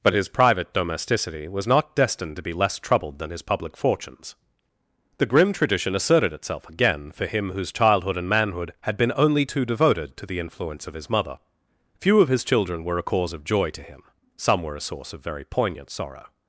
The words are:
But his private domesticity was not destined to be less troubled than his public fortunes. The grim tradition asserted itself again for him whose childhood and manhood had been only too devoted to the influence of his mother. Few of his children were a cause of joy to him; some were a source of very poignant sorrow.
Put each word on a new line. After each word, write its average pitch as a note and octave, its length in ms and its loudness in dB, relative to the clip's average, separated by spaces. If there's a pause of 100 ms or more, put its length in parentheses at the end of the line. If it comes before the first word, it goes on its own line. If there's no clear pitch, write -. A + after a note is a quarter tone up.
But G2+ 100 6
his G2+ 160 0
private A2+ 440 2
domesticity E2+ 720 -2
was G2 200 -4
not C3 280 2
destined F#2 400 0
to F2 60 -10
be E2 120 -6
less F#2+ 260 0
troubled D2+ 400 0
than D#2+ 100 -6
his E2 140 -10
public E2 340 -4
fortunes. - 580 -4 (840)
The C3+ 100 2
grim E3 260 4
tradition G2+ 400 0
asserted G2 400 2
itself D2+ 380 -10
again E2 420 0
for - 140 -6
him G2+ 240 -4
whose F#2 240 -6
childhood G2 420 2
and F2+ 140 -4
manhood G2 420 0 (100)
had G#2+ 140 -4
been A#2+ 200 0
only D3 280 4
too C3 220 -2
devoted A2+ 500 0
to - 100 -12
the F2+ 140 -6
influence E2 480 -8
of D2+ 60 -12
his D#2 160 -12
mother. G2+ 280 -2 (600)
Few G#3 180 6
of D#3 120 6
his B2+ 160 2
children F2+ 400 0
were F2 120 0
a E2+ 60 -2
cause F2+ 300 0
of D2+ 100 -12
joy F#2+ 280 2
to D2+ 100 -14
him; C#2+ 220 -20 (340)
some G2 240 2
were D2 140 -8
a D2 120 -10
source C#2 240 -10
of D#2+ 100 -14
very D2 220 -8
poignant E2 460 -2
sorrow. C#2 400 -10 (200)